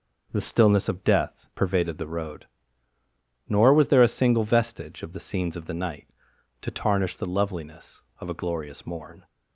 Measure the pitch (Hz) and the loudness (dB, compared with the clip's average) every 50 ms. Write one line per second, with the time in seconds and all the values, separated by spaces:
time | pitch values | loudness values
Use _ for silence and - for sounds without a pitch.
0 | _ _ _ _ _ _ - 107 - - - - 113 104 104 98 - - 92 90 | _ _ _ _ _ _ -4 -4 -4 0 2 4 4 6 4 2 0 -2 -6 -2
1 | _ 107 101 87 73 - _ _ _ _ _ - 101 87 92 90 85 82 80 78 | _ 2 2 2 2 -2 _ _ _ _ _ -2 -2 0 2 0 0 0 -4 -6
2 | 80 78 82 82 80 78 76 76 - _ _ _ _ _ _ _ _ _ _ _ | -8 -6 -4 -6 -6 -6 -10 -14 -18 _ _ _ _ _ _ _ _ _ _ _
3 | _ _ _ _ _ _ _ _ _ - 107 104 113 127 143 156 143 - 147 127 | _ _ _ _ _ _ _ _ _ -2 2 4 6 6 6 6 4 6 6 6
4 | 123 113 - - 131 123 120 117 107 107 117 117 113 - - - 82 80 - - | 6 6 4 2 2 4 4 2 2 2 2 2 2 0 -10 -12 -12 -12 -10 -12
5 | - 85 87 87 - - - 92 90 87 80 87 80 - 85 85 90 87 - - | -12 -10 -8 -6 -6 -4 -2 -2 -2 -2 -4 -6 -8 -6 -6 -4 -4 -6 -6 -10
6 | _ _ _ _ _ _ _ _ _ _ _ _ - - - - - 113 101 98 | _ _ _ _ _ _ _ _ _ _ _ _ -10 -8 -8 -2 0 0 2 2
7 | 95 90 - - 98 90 90 98 101 98 95 85 78 76 73 - - - - - | 0 -2 -4 -6 -6 -2 0 0 0 0 -2 -8 -10 -10 -14 -18 -18 -18 -20 -20
8 | _ _ _ _ - 87 85 - - 87 85 80 76 73 71 - - 87 87 82 | _ _ _ _ -8 -8 -8 -6 -4 -4 -4 -4 -6 -10 -12 -12 -10 -10 -10 -8
9 | 78 80 85 90 _ _ _ _ _ _ _ | -10 -14 -18 -20 _ _ _ _ _ _ _